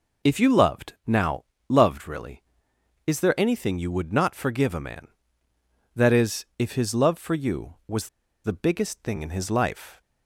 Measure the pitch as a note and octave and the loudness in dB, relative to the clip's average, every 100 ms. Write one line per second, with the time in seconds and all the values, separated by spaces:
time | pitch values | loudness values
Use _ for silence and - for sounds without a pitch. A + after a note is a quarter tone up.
0 | _ _ C#3+ C#3+ C4 A3+ F#2 C2 - _ | _ _ -2 2 4 6 4 2 -16 _
1 | - A2+ F2 C#2 _ _ _ C3+ G#2+ C2+ | -2 0 0 -4 _ _ _ 4 4 2
2 | - D2 A#1 A#1+ _ _ _ _ _ _ | -10 -10 -12 -18 _ _ _ _ _ _
3 | - D3+ F3+ - G#3+ A#3+ G#2+ F2 F2 F2+ | -6 0 0 2 0 0 -2 -2 -2 -4
4 | E2 A2+ F3+ - C3+ A#2 C3+ E2+ C2+ A1 | -2 -2 -2 -4 -6 -2 -2 -2 -10 -14
5 | - _ _ _ _ _ _ _ _ A#2 | -20 _ _ _ _ _ _ _ _ 2
6 | A#2+ A#2+ A2+ - - - A#2 - A2 A#2 | 4 6 2 -4 -12 -4 -2 -2 -2 2
7 | C#3+ E3+ - E3 C3+ D2+ A#1+ - - A2 | 2 0 -6 -4 -2 -4 -8 -18 -6 -6
8 | - _ _ _ A2 F2 E3 F3 G#3+ - | -6 _ _ _ -8 -2 -2 -2 -6 -6
9 | - G2 D#2 F2+ F#2 A2+ F#2+ - - - | -8 -6 -6 -6 -2 -2 -2 -6 -18 -20
10 | _ _ | _ _